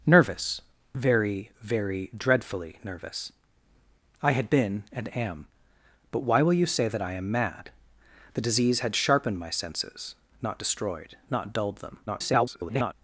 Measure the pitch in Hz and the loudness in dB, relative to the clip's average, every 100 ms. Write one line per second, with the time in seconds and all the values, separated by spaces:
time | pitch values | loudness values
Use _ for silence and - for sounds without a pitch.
0 | - 175 117 87 - - _ _ _ 131 | 10 8 8 -2 -6 -8 _ _ _ -2
1 | 127 117 104 98 104 _ 107 113 101 95 | 4 4 4 -2 -6 _ -4 -2 0 -4
2 | 95 110 131 127 - 92 82 - - 87 | -6 -4 2 2 2 -8 -8 -10 -12 -10
3 | - - - _ _ _ _ _ _ _ | -10 -12 -14 _ _ _ _ _ _ _
4 | _ _ 143 127 113 143 107 101 - - | _ _ 0 0 2 2 2 -2 -6 -10
5 | 107 123 110 78 104 _ _ _ _ _ | -6 -4 -4 -6 -14 _ _ _ _ _
6 | _ 117 127 117 160 175 170 - 113 110 | _ -4 4 4 6 4 2 0 0 -2
7 | 90 92 95 117 107 - - - _ _ | -4 -4 -2 0 -2 -4 -20 -20 _ _
8 | - - - - 117 117 123 123 120 - | -20 -20 -8 -4 -2 2 2 2 -2 -2
9 | - 139 123 95 82 - 85 76 - - | 2 2 2 -4 -4 -6 -6 -8 -10 -10
10 | - - _ _ 110 - - - 104 82 | -16 -16 _ _ -8 -6 -6 -4 -4 -4
11 | - - _ 123 101 113 101 98 - - | -10 -20 _ -4 -2 -2 -2 -4 -14 -10
12 | - 98 - 135 127 - 85 120 113 - | -8 -6 2 2 2 -2 -4 -2 -2 -4